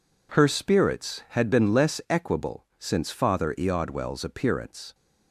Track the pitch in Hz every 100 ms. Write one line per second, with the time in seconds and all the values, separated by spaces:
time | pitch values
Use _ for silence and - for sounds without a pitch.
0 | _ _ _ - 147 - - 196 110 62
1 | - - - 120 117 123 104 117 151 -
2 | - 170 - 78 71 - _ _ - 95
3 | 76 - 120 95 78 - 92 87 76 69
4 | 64 67 82 - 127 71 57 - - _
5 | _ _ _